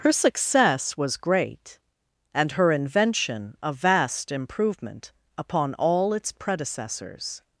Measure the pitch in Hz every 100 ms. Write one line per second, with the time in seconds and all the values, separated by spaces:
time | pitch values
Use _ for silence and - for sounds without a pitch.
0 | 294 - 294 - - 269 220 131 - -
1 | 139 - 165 185 117 - - - _ _
2 | _ _ _ 135 151 - 175 147 139 202
3 | 226 220 - 113 104 - 151 131 180 185
4 | 131 - - 139 131 - 214 190 110 104
5 | - _ _ - - 170 139 - 160 175
6 | 196 214 - - - 185 147 - 110 -
7 | 95 - - - _ _